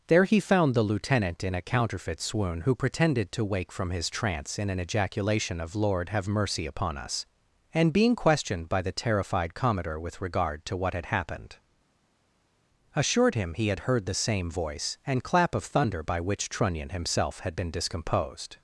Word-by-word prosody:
There 170 Hz, +3 st, +8 dB
he 210 Hz, +2 st, +5 dB
found 170 Hz, -6 st, +5 dB
the 120 Hz, -2 st, +4 dB
lieutenant 105 Hz, -3 st, +1 dB
in 95 Hz, -1 st, -2 dB
a 90 Hz, -, -3 dB
counterfeit 95 Hz, -9 st, -1 dB
swoon, 90 Hz, -6 st, -2 dB
who 130 Hz, +8 st, +3 dB
pretended 130 Hz, -, +1 dB
to 110 Hz, +5 st, -1 dB
wake 95 Hz, -3 st, -3 dB
from 95 Hz, -3 st, -4 dB
his 85 Hz, -3 st, -1 dB
trance -, -, -3 dB
in 100 Hz, -1 st, -2 dB
an 95 Hz, -1 st, -2 dB
ejaculation 100 Hz, 0 st, -1 dB
of 80 Hz, +3 st, -9 dB
"Lord 100 Hz, -5 st, 0 dB
have 105 Hz, -2 st, -2 dB
mercy 105 Hz, -1 st, 0 dB
upon -, -, -4 dB
us!" -, -, -4 dB, 0.4 s
and 165 Hz, 0 st, +4 dB
being 230 Hz, +4 st, +6 dB
questioned 110 Hz, -, +2 dB
by 95 Hz, +2 st, +1 dB
the 95 Hz, +1 st, -4 dB
terrified 100 Hz, -5 st, -1 dB
commodore 90 Hz, -, -1 dB
with 85 Hz, 0 st, -9 dB
regard 75 Hz, +3 st, -2 dB
to 95 Hz, -, -4 dB
what 90 Hz, -1 st, -2 dB
had 85 Hz, -, -5 dB
happened, -, -, -4 dB, 1.4 s
assured 245 Hz, 0 st, +4 dB
him 85 Hz, -5 st, -2 dB
he 110 Hz, -2 st, 0 dB
had 95 Hz, -5 st, -2 dB
heard 125 Hz, -7 st, +1 dB
the 95 Hz, -, -2 dB
same 95 Hz, -7 st, 0 dB
voice -, -, -4 dB
and 130 Hz, -3 st, 0 dB
clap 175 Hz, -2 st, +3 dB
of 110 Hz, -, -1 dB
thunder -, -, +1 dB
by 85 Hz, -, -2 dB
which 100 Hz, +3 st, -2 dB
Trunnion 80 Hz, -, -1 dB
himself 85 Hz, -2 st, -1 dB
had -, -, -5 dB
been 85 Hz, -, -4 dB
discomposed. -, -, -3 dB
100 Hz, 185 wpm, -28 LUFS, 90-125 Hz, 1.4 s, There